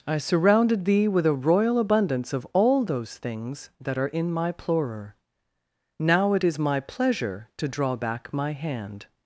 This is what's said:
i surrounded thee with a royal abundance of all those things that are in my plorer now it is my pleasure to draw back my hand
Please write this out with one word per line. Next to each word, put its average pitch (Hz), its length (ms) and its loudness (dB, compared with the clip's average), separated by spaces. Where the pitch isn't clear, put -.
i 156 100 0
surrounded 202 680 2
thee 202 220 4
with 180 200 2
a 156 60 4
royal 185 440 2
abundance 196 560 0
of 131 200 -4
all 247 300 4
those 131 340 -4
things 120 520 -8
that 131 200 -4
are 135 80 0
in 165 240 -2
my 170 200 -2
plorer 120 640 -4
now 180 340 4
it 185 100 2
is 165 140 2
my 143 220 2
pleasure 127 800 -4
to 151 100 -4
draw 131 280 -2
back 117 380 -6
my 143 200 -4
hand 117 520 -8